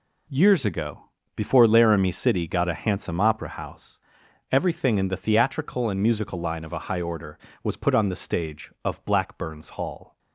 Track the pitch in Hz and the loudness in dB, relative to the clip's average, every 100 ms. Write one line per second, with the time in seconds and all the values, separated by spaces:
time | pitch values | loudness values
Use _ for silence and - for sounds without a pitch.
0 | _ _ _ 135 202 180 104 85 76 - | _ _ _ 4 4 6 2 -2 -6 -10
1 | _ _ _ - 104 131 117 113 117 101 | _ _ _ -8 2 6 8 8 6 4
2 | 95 - 127 95 85 90 87 82 - 98 | 2 0 0 0 -2 0 0 -2 -2 -2
3 | - 85 107 110 73 - 76 - - - | -4 0 0 0 -6 -10 -12 -14 -20 -20
4 | _ _ _ _ _ 170 175 - 131 104 | _ _ _ _ _ 0 0 -2 0 0
5 | 95 92 - 107 131 - - 127 117 95 | -2 -2 0 2 2 -4 -8 -4 -4 0
6 | 107 107 104 90 85 82 78 82 - 90 | 0 0 -4 -4 -4 -6 -6 -8 -4 -4
7 | 85 82 76 - - - 107 - - 127 | -4 -6 -10 -16 -20 -6 -6 -2 0 2
8 | 101 87 - 92 80 76 - _ 98 87 | 0 -4 -4 -4 -4 -10 -18 _ -6 -6
9 | - 101 92 - 82 76 - - 82 - | 0 0 0 -8 -8 -8 -12 -8 -8 -10
10 | - _ _ | -18 _ _